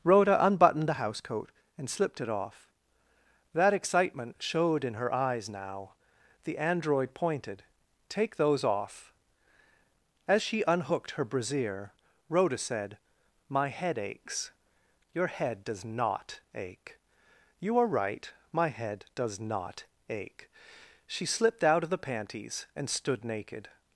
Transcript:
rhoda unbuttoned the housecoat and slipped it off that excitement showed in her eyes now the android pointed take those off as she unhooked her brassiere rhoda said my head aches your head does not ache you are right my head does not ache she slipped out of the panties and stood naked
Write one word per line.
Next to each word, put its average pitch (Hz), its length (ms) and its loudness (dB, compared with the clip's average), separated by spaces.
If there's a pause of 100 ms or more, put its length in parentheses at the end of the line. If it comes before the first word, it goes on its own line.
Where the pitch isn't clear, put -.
rhoda 196 400 8
unbuttoned 170 440 6
the 156 80 0
housecoat 107 540 -4 (280)
and 131 120 -10
slipped - 320 -2
it 113 80 -4
off 101 340 -4 (880)
that 190 200 6
excitement 180 640 0
showed 160 440 2
in 120 120 -4
her 120 180 -2
eyes 123 360 -2
now 98 440 -10 (520)
the 160 120 -4
android 151 560 0
pointed 143 500 -4 (460)
take 220 280 -4
those 147 260 2
off 101 500 -2 (1120)
as 202 140 4
she - 260 -4
unhooked 165 440 0
her 143 140 -4
brassiere 110 680 -4 (360)
rhoda 160 280 2
said 104 400 -6 (500)
my 139 200 0
head 165 320 -4
aches - 520 -8 (640)
your 175 140 0
head 117 360 -4
does 107 220 -6
not 113 540 -4 (160)
ache 98 420 -12 (640)
you 220 180 0
are 240 100 4
right 107 440 -2 (200)
my 165 180 2
head 107 440 -8
does 110 260 -4
not 107 440 -6 (260)
ache - 400 -10 (560)
she - 220 -8
slipped - 360 2
out 160 200 6
of 160 80 -8
the 185 60 0
panties 113 680 -8 (100)
and 143 140 -6
stood 123 340 -2
naked 110 460 -8 (260)